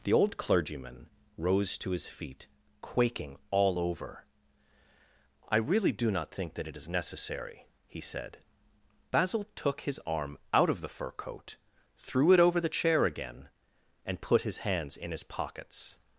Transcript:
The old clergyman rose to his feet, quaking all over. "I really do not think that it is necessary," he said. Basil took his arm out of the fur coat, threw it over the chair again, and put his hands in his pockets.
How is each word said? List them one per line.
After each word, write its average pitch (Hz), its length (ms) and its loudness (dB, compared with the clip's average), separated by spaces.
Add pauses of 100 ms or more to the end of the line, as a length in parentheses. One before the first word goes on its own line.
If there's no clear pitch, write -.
The 98 100 2
old 175 240 4
clergyman 67 720 0 (280)
rose 95 420 2
to 95 120 -4
his 90 160 -2
feet, - 400 -12 (340)
quaking 120 560 -2 (140)
all 98 280 2
over. 87 480 -4 (1200)
"I 110 100 2
really 160 340 2
do 113 180 2
not 87 220 -2
think 85 220 -6
that 78 140 -6
it 73 80 -10
is 73 120 -10
necessary," 73 800 -6 (200)
he 82 120 -10
said. - 380 -6 (760)
Basil 185 340 0 (100)
took - 260 -2
his 139 240 -4
arm 73 320 -2 (160)
out 165 160 6
of 95 120 -2
the 76 60 -8
fur 67 240 -6
coat, - 440 -12 (420)
threw 147 340 4
it 180 80 8
over 175 200 6
the 160 100 0
chair 160 360 2
again, 73 440 -4 (560)
and 92 160 -4
put 117 200 4
his 104 160 -2
hands 85 380 -2
in 85 160 -8
his 80 120 -6
pockets. - 760 -8 (180)